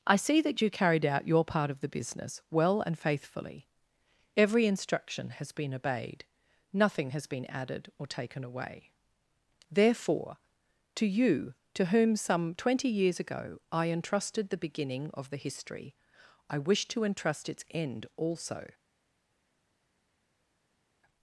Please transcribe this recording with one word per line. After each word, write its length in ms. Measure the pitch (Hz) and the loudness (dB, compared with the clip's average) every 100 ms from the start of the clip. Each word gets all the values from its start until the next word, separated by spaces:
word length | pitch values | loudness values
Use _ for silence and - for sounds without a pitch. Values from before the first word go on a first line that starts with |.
| - | 6
"I 80 | |
see 260 | 202 - 311 | 4 6 4
that 220 | 302 233 | 4 2
you 80 | 220 | 0
carried 340 | - 180 160 | 4 4 6
out 240 | 151 139 - | 4 2 4
your 160 | 160 | 2
part 260 | 160 160 143 | 4 0 -2
of 100 | 139 | -2
the 80 | 143 | -6
business 540 | 147 120 - - - _ | -6 -6 -8 -10 -12 _
well 300 | 160 170 208 | 2 4 2
and 180 | - 160 | -2 -2
faithfully. 680 | 156 143 - - - - _ _ _ _ _ _ _ - | -2 -2 -4 -12 -12 -14 _ _ _ _ _ _ _ 2
Every 300 | 208 233 220 | 4 4 2
instruction 640 | 196 - - - - 123 | 0 -2 -4 -4 -10 -10
has 220 | - 143 | -10 -10
been 220 | - 143 | -6 -6
obeyed, 500 | 131 139 120 120 - - _ _ _ _ | -4 -2 -2 -6 -12 -20 _ _ _ _
nothing 380 | 196 208 - 135 | 2 2 2 -4
has 160 | 143 - | -6 -6
been 180 | 135 - | -8 -6
added 460 | 135 131 - - - | -8 -6 -8 -10 -14
or 80 | 143 | -10
taken 380 | - 123 135 | -8 -8 -8
away. 480 | 127 127 - - - _ _ _ _ _ _ _ _ | -10 -10 -10 -12 -20 _ _ _ _ _ _ _ _
Therefore, 680 | 165 220 233 - 156 - - _ _ _ _ _ | 4 6 4 0 0 -2 -14 _ _ _ _ _
to 120 | - 214 | -2 0
you, 480 | 196 254 143 - - _ | 4 4 2 -2 -12 _
to 120 | - 175 | -2 4
whom 300 | 226 226 214 | 6 6 2
some 380 | - 175 170 | 2 0 0
twenty 340 | 170 254 262 262 | -2 0 2 0
years 320 | 208 185 170 | 2 2 0
ago 400 | 175 - - 82 _ | -6 -6 -8 -12 _
I 160 | 165 165 | -2 0
entrusted 640 | 170 - 202 - 226 196 | -2 0 -2 0 -4 -4
the 80 | 185 | -4
beginning 520 | 160 - 139 127 151 | -6 -4 -4 -4 -6
of 160 | - 131 | -8 -8
the 60 | 139 | -8
history, 600 | 139 - - - - _ _ _ - _ _ | -8 -10 -12 -12 -14 _ _ _ -20 _ _
I 100 | 147 | -6
wish 280 | 143 202 - | 0 0 0
to 160 | 240 | -2
entrust 440 | 214 190 165 147 - | -2 0 -2 -2 -8
its 160 | - - | -10 -8
end 360 | 165 156 117 - - | -6 -6 -6 -12 -4
also. 520 | 160 165 - 85 - _ _ _ _ _ _ _ _ _ _ _ _ _ _ _ _ _ _ _ _ _ _ _ _ _ | -4 -4 -8 -10 -10 _ _ _ _ _ _ _ _ _ _ _ _ _ _ _ _ _ _ _ _ _ _ _ _ _